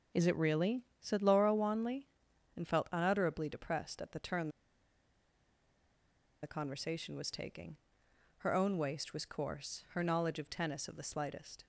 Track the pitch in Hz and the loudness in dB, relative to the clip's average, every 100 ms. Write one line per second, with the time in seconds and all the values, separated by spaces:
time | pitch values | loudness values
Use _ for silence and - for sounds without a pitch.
0 | _ 175 175 160 160 156 185 247 - _ | _ 4 4 4 4 4 2 0 -6 _
1 | - 208 196 196 208 214 208 214 233 269 | -2 4 6 8 6 4 2 0 -2 -4
2 | 277 _ _ _ _ - 170 160 - 175 | -8 _ _ _ _ -10 0 0 2 2
3 | 180 202 175 156 151 - - 165 - - | 2 4 2 0 -4 -6 -4 -4 -4 -10
4 | - 156 - 180 156 - _ _ _ _ | -8 -8 -4 -2 -4 -6 _ _ _ _
5 | _ _ _ _ _ _ _ _ _ _ | _ _ _ _ _ _ _ _ _ _
6 | _ _ _ _ 147 - 143 143 - 165 | _ _ _ _ -8 -4 -4 -4 -4 -4
7 | - 143 143 - - - 170 151 _ _ | -6 -8 -6 -6 -8 -8 -12 -14 _ _
8 | _ _ _ _ - 180 196 185 143 151 | _ _ _ _ 0 2 2 2 0 -2
9 | - 156 - - 139 147 - - - 180 | -6 -8 -8 -4 -4 -6 -8 -12 -8 -2
10 | 170 165 165 156 147 - 165 143 - 156 | 2 2 2 -2 -8 -4 -2 -2 -8 -8
11 | 143 151 143 143 - - | -6 -4 -4 -6 -14 -18